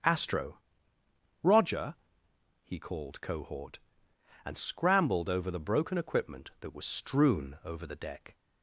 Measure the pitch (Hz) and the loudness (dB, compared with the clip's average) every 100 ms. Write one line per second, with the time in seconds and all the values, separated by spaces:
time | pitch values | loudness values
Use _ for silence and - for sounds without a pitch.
0 | 160 165 - 80 69 - _ _ _ _ | 4 2 0 -2 -2 -12 _ _ _ _
1 | _ _ _ _ 170 214 190 80 101 - | _ _ _ _ 6 6 6 -2 -4 -10
2 | _ _ _ _ _ _ _ 85 - 82 | _ _ _ _ _ _ _ -8 -4 -6
3 | 71 - - 80 76 71 73 - _ _ | -6 -8 -6 -6 -6 -10 -10 -16 _ _
4 | _ _ _ - - - - - 175 196 | _ _ _ -14 -10 -6 -8 -2 2 4
5 | 151 90 82 92 90 87 78 120 165 180 | 4 2 2 0 0 -4 0 0 0 -4
6 | - - - 67 - - 80 78 - - | 0 -2 -2 -12 -14 -12 -12 -8 -4 -4
7 | - 135 147 87 69 69 87 82 80 73 | 0 4 6 4 -2 -10 -8 -8 -8 -8
8 | 78 71 - _ _ _ | -8 -10 -16 _ _ _